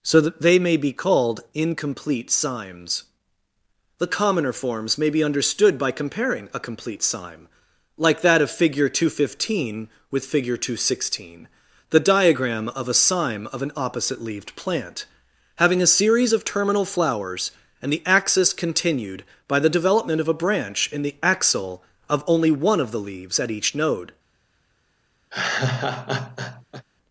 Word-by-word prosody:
So 160 - +6
that 155 0 -4
they 170 +2 +7
may 175 -2 +2
be 145 -3 -2
called 120 - +1
incomplete 150 -5 -4
cymes. 100 - -2 1.0
The 175 - -1
commoner 175 -9 0
forms 115 -1 -3
may 155 0 +1
be 155 +1 +1
understood 150 +5 +3
by 135 -2 -1
comparing 145 +2 -4
a - - -4
complete - - -10
cyme, - - -3 0.5
like 160 -1 +2
that 165 -2 +6
of 145 - +1
Figure 145 -4 +1
two 165 - +1
hundred 160 - -2
fifteen 135 - -3 0.2
with 135 -1 -3
Figure 130 -4 -2
two - - -4
hundred 115 - -2
sixteen, 85 -1 -3 0.4
the 160 - +7
diagram 140 - +3
of 125 0 -7
a 125 - -1
cyme 130 - +3
of 135 - -8
an 140 +2 -4
opposite 125 -4 -4
leaved 105 -3 -10
plant, - - -6 0.5
having 180 +1 +4
a 175 -1 +8
series 225 +6 +4
of 225 - +1
terminal 200 -1 0
flowers 115 - -2 0.3
and 140 +3 -4
the 155 - -1
axis 190 -1 +5
continued 155 - -2 0.2
by 140 0 +2
the 160 +2 +4
development 175 -1 +1
of 160 - -4
a - - +3
branch 165 - -1
in 145 - -5
the 145 0 -5
axil 95 - +2 0.3
of 150 0 -1
only 165 -1 +3
one 180 +9 +2
of 120 -5 -3
the 115 - -4
leaves 95 -2 -4
at 115 - -3
each 105 +6 -1
node. 150 - -2
150 Hz, 155 wpm, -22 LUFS, 120-170 Hz, 1.0 s, a